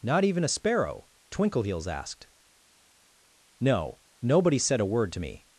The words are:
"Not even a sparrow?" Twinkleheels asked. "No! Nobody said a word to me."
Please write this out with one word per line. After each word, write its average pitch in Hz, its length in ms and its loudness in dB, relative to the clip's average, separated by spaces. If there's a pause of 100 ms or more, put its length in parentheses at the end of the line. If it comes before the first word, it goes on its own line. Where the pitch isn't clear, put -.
"Not 147 200 2
even 180 200 2
a 147 40 2
sparrow?" 156 600 -2 (220)
Twinkleheels 101 580 -2
asked. 73 400 -8 (1300)
"No! 98 400 0 (220)
Nobody 151 360 4
said 123 240 0
a 104 40 2
word 104 280 0
to - 60 -6
me." 71 280 -10 (120)